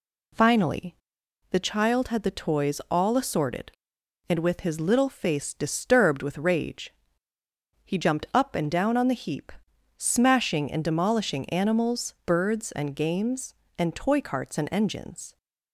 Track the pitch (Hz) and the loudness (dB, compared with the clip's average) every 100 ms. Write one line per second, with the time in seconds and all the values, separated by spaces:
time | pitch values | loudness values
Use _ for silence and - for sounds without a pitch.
0 | _ _ _ - 226 233 156 - 175 _ | _ _ _ 2 4 6 2 -2 -8 _
1 | _ _ _ _ _ 185 - 214 220 247 | _ _ _ _ _ -2 0 0 2 2
2 | 254 233 208 - - 151 143 147 - 175 | 0 -2 -2 -4 -2 0 0 -2 -2 0
3 | 196 247 - 175 135 - - _ _ _ | 2 2 0 0 0 -4 -12 _ _ _
4 | _ _ _ 170 170 175 180 156 160 247 | _ _ _ 2 2 0 -4 -2 2 2
5 | 269 - 190 147 - - 147 - - 254 | 2 -2 -2 -2 -4 -6 -6 -6 4 6
6 | 185 139 143 147 165 170 127 - - _ | 6 2 -4 -2 0 0 -2 -10 -18 _
7 | _ _ _ _ _ _ _ _ _ 185 | _ _ _ _ _ _ _ _ _ 0
8 | 170 151 - 240 269 - 151 170 208 240 | 0 0 0 0 0 -2 -2 0 0 2
9 | 254 247 - 135 - - _ _ _ _ | 0 0 -4 -8 -10 -20 _ _ _ _
10 | - - 262 262 - 156 147 160 160 160 | -2 4 4 4 2 -2 -2 -2 -2 0
11 | 190 226 - 143 - 175 202 226 233 240 | 2 0 -2 -6 -4 0 2 2 0 -2
12 | - _ - 170 196 226 - - 143 139 | -6 _ 0 0 0 -4 -6 -6 -6 -2
13 | 156 180 226 254 - _ _ - 170 - | -2 0 -2 -4 -8 _ _ -2 -2 0
14 | - 285 - 135 135 - 151 196 214 - | 0 0 0 -6 -4 -4 -2 0 0 -2
15 | - - - _ _ _ _ | -12 -16 -18 _ _ _ _